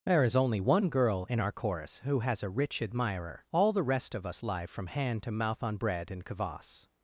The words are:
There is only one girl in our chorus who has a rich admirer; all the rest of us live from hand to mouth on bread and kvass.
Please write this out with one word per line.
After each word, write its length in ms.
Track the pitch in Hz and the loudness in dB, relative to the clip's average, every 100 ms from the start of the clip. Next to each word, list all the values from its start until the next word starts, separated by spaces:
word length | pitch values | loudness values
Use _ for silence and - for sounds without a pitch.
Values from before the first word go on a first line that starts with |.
There 180 | - 170 | 4 4
is 120 | 123 | 6
only 240 | 127 131 107 | 6 4 2
one 300 | 98 180 185 | 4 4 4
girl 380 | 131 120 95 92 | 4 4 2 0
in 100 | 117 | 0
our 120 | 104 | 0
chorus 500 | - 110 85 73 - | 0 -2 -2 -4 -6
who 160 | 135 135 | 0 0
has 200 | 123 113 | 0 -2
a 80 | 98 | -2
rich 320 | 101 147 - | -2 -2 -2
admirer; 640 | 107 120 117 92 85 - _ | -4 -2 -2 -2 -6 -10 _
all 200 | 165 208 | 2 2
the 120 | 202 | 2
rest 320 | 131 127 - | 2 0 -2
of 100 | 101 | -6
us 160 | 90 - | -6 -4
live 300 | 113 92 85 | -4 -4 -4
from 160 | - 90 | -6 -6
hand 340 | 143 135 113 | -4 -2 -2
to 80 | 120 | -4
mouth 300 | 110 110 110 | -2 -2 -2
on 160 | 113 104 | -4 -2
bread 340 | 110 87 85 | -2 -2 -4
and 140 | 92 | -8
kvass. 640 | - 92 92 76 - - - _ | -8 -4 -4 -4 -12 -14 -16 _